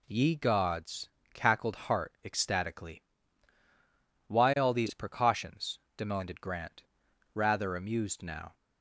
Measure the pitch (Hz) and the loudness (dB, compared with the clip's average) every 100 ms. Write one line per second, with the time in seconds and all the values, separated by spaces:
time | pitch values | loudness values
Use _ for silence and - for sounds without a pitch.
0 | _ 107 147 160 123 104 92 85 - - | _ 2 2 2 2 2 2 -2 -6 -14
1 | - _ _ - 117 113 117 - - 107 | -14 _ _ 2 4 4 0 -6 -2 -2
2 | 82 _ - - - 95 87 - 85 82 | -2 _ -8 -6 -2 -2 -2 -8 -14 -14
3 | _ _ _ _ _ _ _ _ _ _ | _ _ _ _ _ _ _ _ _ _
4 | _ _ _ 107 123 139 131 120 113 - | _ _ _ 4 4 4 2 2 -2 -4
5 | 104 - 120 110 85 - - - _ - | -12 2 2 2 -6 -10 -10 -10 _ -8
6 | 107 98 90 82 95 87 82 - _ _ | -4 -4 -4 -8 -6 -6 -8 -14 _ _
7 | _ _ _ - 107 104 98 90 98 113 | _ _ _ 0 2 2 0 -4 -2 -2
8 | 104 - 85 78 82 _ _ _ | -2 -6 -8 -8 -12 _ _ _